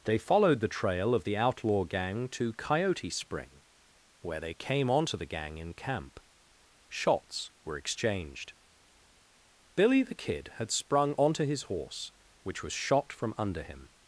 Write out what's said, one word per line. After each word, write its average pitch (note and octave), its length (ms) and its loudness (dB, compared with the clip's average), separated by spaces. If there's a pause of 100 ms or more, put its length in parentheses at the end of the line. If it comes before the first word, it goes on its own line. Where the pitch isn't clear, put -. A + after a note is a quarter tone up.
They A2 140 2
followed F3 440 4
the G#2+ 140 0
trail G2 380 2
of A2 120 2
the G#2 120 0
outlaw G#2+ 460 2
gang F#2+ 460 -2
to A#2 240 -2
Coyote E3 580 -2
Spring, - 500 -8 (600)
where D#2+ 180 -4
they E2 160 -6
came C3+ 340 0
onto D3+ 260 2
the E2+ 120 -8
gang D#2 320 -6
in E2 160 -8
camp. F#2+ 440 -8 (680)
Shots - 640 -2 (120)
were D2+ 140 -6
exchanged. F2 760 -4 (1200)
"Billy B3+ 260 6
the - 140 -4
Kid" - 400 -6
had A2+ 160 -4
sprung C#3+ 460 2
onto D3+ 280 4
his C3+ 180 -2
horse, - 500 -6 (300)
which F#2 200 -6
was D#2 100 -6
shot - 380 0
from A2 260 -4
under F#2 260 -2
him. C2+ 260 -14 (180)